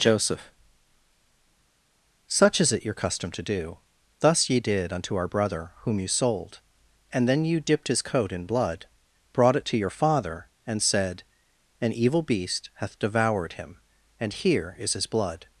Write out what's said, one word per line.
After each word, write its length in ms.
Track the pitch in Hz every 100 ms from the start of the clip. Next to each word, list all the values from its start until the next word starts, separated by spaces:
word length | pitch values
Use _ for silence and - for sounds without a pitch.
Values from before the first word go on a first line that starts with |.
Joseph: 500 | 113 110 - 80 - _ _ _ _ _ _ _ _ _ _ _ _ _ _ _ _ _
"Such 340 | _ - 202 -
is 120 | 156
it 120 | 110
your 120 | 110
custom 340 | - 90 - 92
to 100 | -
do; 380 | 87 98 82 87 _ _ _ _
thus 300 | 147 165 -
ye 100 | 123
did 320 | 113 101 85
unto 220 | 90 -
our 120 | 98 87
brother 460 | 104 104 87 82 -
whom 180 | - 104
you 80 | 92
sold, 520 | - 127 98 82 - _ _ _ _ _
and 160 | 131 120
then 160 | 139
you 140 | 160 165
dipped 280 | 151 151 -
his 140 | 123
coat 300 | - 139 95
in 160 | 90 90
blood, 400 | 120 101 82 - _ _ _ _
brought 240 | - 123
it 80 | 127
to 120 | - 117
your 140 | 95
father, 580 | - 156 151 90 82 - _
and 160 | - 110
said, 400 | - 104 95 90 - _ _ _ _ _
An 140 | 117
evil 300 | 110 120 165
beast 480 | 160 104 90 - - -
hath 200 | 104 -
devoured 560 | 110 113 113 104 82
him, 260 | - 76 87 _ _ _ _
and 140 | 107
here 420 | - 190 127 82 -
is 140 | 101
his 120 | 101
blood." 400 | - 113 95 82 - _